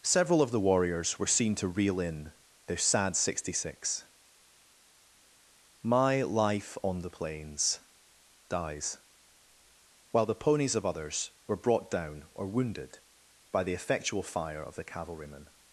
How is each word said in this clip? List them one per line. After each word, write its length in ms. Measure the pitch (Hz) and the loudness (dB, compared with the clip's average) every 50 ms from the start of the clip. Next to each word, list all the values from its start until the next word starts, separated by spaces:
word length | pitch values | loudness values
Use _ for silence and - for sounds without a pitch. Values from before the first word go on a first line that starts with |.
| - | 2
Several 380 | - - 185 180 156 175 160 | 4 4 4 6 6 6 6
of 80 | 147 120 | 6 4
the 100 | 120 113 | 4 4
warriors 600 | 95 98 95 92 90 87 85 85 85 - - - | 6 6 6 6 6 4 2 0 -2 -4 -2 -2
were 80 | 101 | 0
seen 260 | - - - 120 107 104 | 2 4 4 4 2 2
to 120 | - 104 | 0 -2
reel 320 | 92 87 104 101 98 92 92 | -2 2 2 2 2 2 0
in. 340 | 90 85 80 76 73 76 - - - _ _ _ _ | 0 -2 -4 -6 -10 -12 -16 -18 -20 _ _ _ _
their 120 | - 90 | -6 -2
sad 380 | - - - - 107 98 95 90 | 0 2 2 4 4 2 2 0
sixty 560 | - - - - - - - 82 - - 80 | 0 0 0 -2 -4 -6 -4 -4 -4 -4 -6
six 340 | 71 - - - - - - - - - _ - _ _ _ _ _ _ _ _ _ _ _ _ _ _ _ _ _ _ _ _ _ _ _ _ _ _ _ _ _ _ - | -10 -6 -6 -6 -6 -6 -8 -16 -20 -20 _ -20 _ _ _ _ _ _ _ _ _ _ _ _ _ _ _ _ _ _ _ _ _ _ _ _ _ _ _ _ _ _ 0
MY 400 | 113 120 127 131 135 135 135 131 | 2 4 4 4 4 2 2 0
LIFE 540 | 69 101 110 107 104 104 101 - - - - - | 0 2 2 2 2 2 0 -4 -8 -10 -4 -4
ON 160 | 95 90 90 | -2 -2 -2
THE 120 | 85 90 | -6 -8
PLAINS. 720 | - - 85 78 78 78 76 76 73 71 - - - - - _ _ _ _ - _ _ _ _ _ _ _ | -8 -6 -6 -6 -6 -8 -10 -12 -6 -2 -2 -2 -2 -4 -8 _ _ _ _ -20 _ _ _ _ _ _ _
dies, 520 | _ 90 87 85 78 76 73 - - - - - _ - _ _ _ _ _ _ _ - _ _ _ _ _ _ _ _ _ _ _ | _ -4 -4 -4 -4 -6 -6 -8 -8 -10 -12 -18 _ -20 _ _ _ _ _ _ _ -20 _ _ _ _ _ _ _ _ _ _ _
while 140 | - 117 110 | 2 2 2
the 160 | 107 107 - | 2 -2 0
ponies 360 | - 151 151 147 143 127 - | 2 2 2 4 2 0 0
of 80 | 110 95 | 0 0
others 460 | 95 78 80 78 76 - - - - - _ _ | -2 -4 -4 -8 -6 -6 -6 -6 -8 -10 _ _
were 160 | - 107 90 - | -4 -4 0 4
brought 280 | 120 113 110 - - | 4 4 4 2 -2
down 380 | - 90 82 76 76 73 71 - - | -4 -4 -4 -6 -10 -12 -16 -16 -10
or 140 | - 101 | -8 -6
wounded 520 | 95 104 123 127 117 87 - 65 - - - - _ _ _ _ _ _ _ _ _ | -2 0 0 0 0 -4 -8 -10 -12 -16 -20 -20 _ _ _ _ _ _ _ _ _
by 140 | - 98 92 | -2 -2 0
the 80 | 92 90 | 0 -4
effectual 500 | 87 - - 135 - - - 110 98 90 | -4 -2 -2 -2 -2 -2 -4 -4 -4 -6
fire 400 | - - 90 80 80 78 78 71 | -4 -4 -4 -4 -4 -8 -8 -10
of 140 | 64 - | -10 -12
the 80 | - 85 | -12 -14
cavalrymen. 640 | - - 87 82 82 85 78 76 73 73 71 73 - - _ _ _ | -10 -10 -10 -10 -10 -10 -12 -12 -14 -16 -18 -20 -20 -20 _ _ _